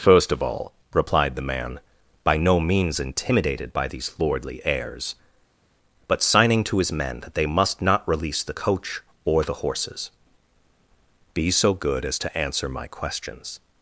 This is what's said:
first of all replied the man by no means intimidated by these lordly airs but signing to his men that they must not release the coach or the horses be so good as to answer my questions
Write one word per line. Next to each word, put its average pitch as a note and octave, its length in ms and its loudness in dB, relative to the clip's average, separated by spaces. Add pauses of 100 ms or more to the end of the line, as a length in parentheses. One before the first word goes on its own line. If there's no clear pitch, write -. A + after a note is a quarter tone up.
first F#2 300 8
of C2+ 100 -2
all - 320 -6 (200)
replied D2 420 2
the C2 80 -6
man B1 360 -6 (440)
by D#2 120 4
no F2 240 4
means E2+ 400 2
intimidated C#2 720 -2
by C#2 160 -2
these - 300 -8
lordly C#2 480 -2
airs B1 500 -4 (960)
but D#2+ 120 2
signing A2+ 440 4
to G2 140 0
his F2 120 0
men C2+ 300 -4
that - 140 -14
they D#2 100 2
must F#2 360 0
not F#2+ 240 2
release D#2 380 -2
the - 100 -8
coach - 500 -4 (260)
or D#2+ 160 4
the D2 180 -4
horses - 480 -6 (1300)
be E2 160 0
so G2+ 240 2
good C#2 280 -2
as C2+ 140 -4
to - 180 -8
answer D2+ 320 -4
my B1+ 200 -8
questions - 760 -10 (200)